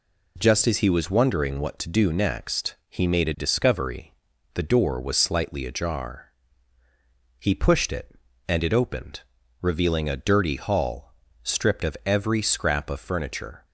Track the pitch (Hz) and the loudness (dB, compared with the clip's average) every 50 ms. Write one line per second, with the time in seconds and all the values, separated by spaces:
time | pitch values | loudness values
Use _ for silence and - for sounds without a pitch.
0 | _ _ _ _ _ _ _ - - 110 110 - - 117 107 - - 98 87 85 | _ _ _ _ _ _ _ 2 4 4 4 6 2 0 2 2 2 4 4 2
1 | 80 - 95 110 131 135 95 78 71 69 69 69 73 76 - _ - 85 85 110 | 0 2 2 2 2 2 2 0 -2 -2 -2 -4 -4 -4 -6 _ -10 -2 2 2
2 | 107 87 78 90 104 82 60 55 - - - - - - - _ _ _ - - | 2 4 2 0 0 -2 -2 -6 -8 -6 -8 -6 -6 -8 -12 _ _ _ -2 -2
3 | 92 87 87 87 82 78 76 - - - - - - 131 107 90 67 64 60 - | 0 2 2 2 2 0 -2 -4 -4 -4 -2 2 2 0 2 0 -4 -6 -6 -10
4 | - - _ _ _ _ _ _ _ _ _ 90 82 78 120 123 101 73 65 62 | -14 -18 _ _ _ _ _ _ _ _ _ -6 0 2 4 4 4 2 0 -4
5 | 64 69 67 - - - 90 85 80 - - 71 65 62 62 - 87 85 78 69 | -4 -4 0 -2 0 0 0 -2 -2 -2 -4 -8 -8 -6 -6 -4 -4 -4 -4 -4
6 | 65 60 64 - - _ _ _ _ _ _ _ _ _ _ _ _ _ _ _ | -6 -8 -10 -14 -20 _ _ _ _ _ _ _ _ _ _ _ _ _ _ _
7 | _ _ _ _ _ _ _ _ - 101 95 - - 175 170 - - - - - | _ _ _ _ _ _ _ _ -2 -2 0 2 4 4 4 4 2 -4 -6 -10
8 | - - - - _ _ _ _ _ - 87 82 82 80 95 120 127 - - 64 | -10 -14 -20 -20 _ _ _ _ _ -2 0 0 2 2 2 0 0 -2 -6 -10
9 | 60 71 71 - - _ _ _ _ _ _ _ - 90 82 78 87 85 82 80 | -10 -12 -16 -18 -20 _ _ _ _ _ _ _ -2 -2 2 2 2 2 2 2
10 | 78 76 71 67 - - 101 104 95 80 69 67 - - 101 90 69 62 58 57 | 0 -2 -4 -4 0 2 2 2 2 0 -4 -4 -2 -2 0 0 0 -2 -4 -8
11 | - - - _ _ _ _ _ _ - - - - 107 98 - 87 80 - - | -14 -20 -20 _ _ _ _ _ _ -8 -6 0 0 0 0 2 -2 -4 -4 -4
12 | - 98 101 104 98 110 113 110 104 - - - - 80 73 73 - - 71 69 | -2 0 0 0 2 0 -2 0 0 -2 -4 0 0 0 0 0 -2 -6 -8 -8
13 | - - 90 87 73 67 - - 55 55 58 - _ _ | -4 -4 -4 -4 -2 -4 -8 -10 -10 -12 -14 -18 _ _